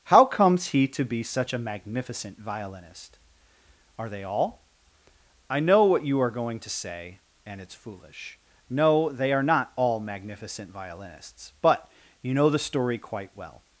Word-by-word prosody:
"How -, -, +10 dB
comes 180 Hz, -7 st, +4 dB
he 135 Hz, -1 st, +3 dB
to 135 Hz, +1 st, -3 dB
be 120 Hz, -1 st, -4 dB
such 130 Hz, +2 st, -3 dB
a 125 Hz, -, -3 dB
magnificent 110 Hz, 0 st, -8 dB
violinist? 100 Hz, -5 st, -11 dB, 0.8 s
Are 115 Hz, +1 st, -8 dB
they 100 Hz, -2 st, -10 dB
all...?" 95 Hz, -, -3 dB, 0.9 s
"I 135 Hz, +2 st, 0 dB
know 195 Hz, +7 st, +6 dB
what 185 Hz, -5 st, +3 dB
you 140 Hz, -1 st, +1 dB
are 125 Hz, -1 st, +1 dB
going 115 Hz, -1 st, -6 dB
to -, -, -14 dB
say, 90 Hz, +2 st, -7 dB, 0.3 s
and 100 Hz, -2 st, -13 dB
it's 90 Hz, -, -16 dB
foolish. -, -, -16 dB, 0.3 s
No, 155 Hz, +3 st, +3 dB
they 135 Hz, 0 st, -1 dB
are 135 Hz, 0 st, +2 dB
not 160 Hz, +3 st, +2 dB
all 125 Hz, -3 st, +1 dB
magnificent 105 Hz, -1 st, -11 dB
violinists. 95 Hz, -3 st, -15 dB
But -, -, +3 dB, 0.3 s
you 125 Hz, +1 st, -4 dB
know 145 Hz, +3 st, +5 dB
the 150 Hz, 0 st, +1 dB
story 125 Hz, -5 st, -2 dB
quite 100 Hz, -2 st, -10 dB
well." -, -, -16 dB
120 Hz, 160 wpm, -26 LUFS, 100-140 Hz, 0.9 s, How